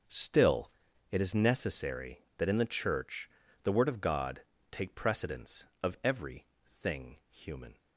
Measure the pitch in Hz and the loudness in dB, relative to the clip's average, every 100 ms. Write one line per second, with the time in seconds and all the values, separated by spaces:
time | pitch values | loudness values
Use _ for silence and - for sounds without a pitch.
0 | _ - - 151 98 62 - _ _ _ | _ -4 4 8 8 6 -4 _ _ _
1 | _ 95 95 107 110 127 104 - 69 64 | _ -2 0 4 4 4 -2 -4 -4 -6
2 | 64 64 _ - 85 107 117 - 98 80 | -10 -14 _ -2 0 2 0 -2 0 -2
3 | - - - _ _ _ 98 104 131 113 | -4 -12 -12 _ _ _ 0 2 2 0
4 | 90 73 65 67 - _ _ - 95 - | 0 0 -2 -6 -16 _ _ -8 -8 -2
5 | 117 - 87 65 58 - - _ 92 - | 0 0 -4 -8 -8 -10 -12 _ -4 0
6 | 120 131 71 65 _ _ _ - 95 69 | -2 -2 -8 -12 _ _ _ -6 -6 -4
7 | 64 69 _ - - 67 60 - _ | -10 -18 _ -14 -10 -10 -12 -18 _